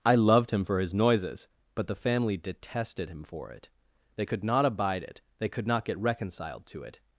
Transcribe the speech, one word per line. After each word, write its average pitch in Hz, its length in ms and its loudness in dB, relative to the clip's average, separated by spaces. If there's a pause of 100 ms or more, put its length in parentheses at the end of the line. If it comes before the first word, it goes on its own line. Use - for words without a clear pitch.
I 123 120 6
loved 117 360 6
him 98 140 2
for 92 160 0
his 92 160 -2
noises, 104 520 2 (280)
but 101 120 -2
the 104 80 -4
family 120 420 -2
detested 92 720 -8
him 78 140 -12
for 73 300 -12
it. 57 180 -18 (460)
They 107 100 -4
could 101 200 -4
not 123 220 2
abide 95 380 0
it; - 180 -16 (180)
they 110 100 -2
could 104 180 -6
not 117 180 0
get 92 140 -4
reconciled 90 680 -6
to 71 160 -12
it. 57 180 -16 (180)